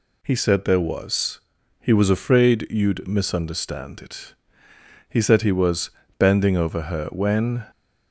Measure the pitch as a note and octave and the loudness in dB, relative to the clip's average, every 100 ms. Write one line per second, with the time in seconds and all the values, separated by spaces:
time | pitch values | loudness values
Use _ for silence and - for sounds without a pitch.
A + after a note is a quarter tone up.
0 | _ _ - B2+ - G2 G2 F#2 E2 C#2+ | _ _ -4 -2 2 0 2 0 0 -6
1 | - - - - _ _ _ _ - G#2+ | -6 -6 -6 -10 _ _ _ _ 2 4
2 | G2 F#2+ - B2+ B2 A#2 - A2 G2+ F#2+ | 4 2 2 4 4 2 -2 -2 0 -2
3 | F2+ G2+ F#2+ F2 E2 D#2+ - C#2+ C#2+ - | -2 -2 -2 -4 -4 -8 -8 -10 -10 -16
4 | - - - _ _ _ _ - - - | -16 -18 -20 _ _ _ _ -20 -20 -20
5 | _ A#2+ G#2+ A2 A2 F#2 F2+ E2+ - _ | _ -2 2 2 4 2 0 0 -8 _
6 | _ _ F#2+ G2+ G2 F#2 E2 E2 D#2 E2 | _ _ 2 4 2 2 0 -2 -6 -6
7 | D2+ F2 G2+ G#2+ A#2 A#2+ - _ _ _ | -6 -4 -2 0 -2 -4 -8 _ _ _
8 | _ | _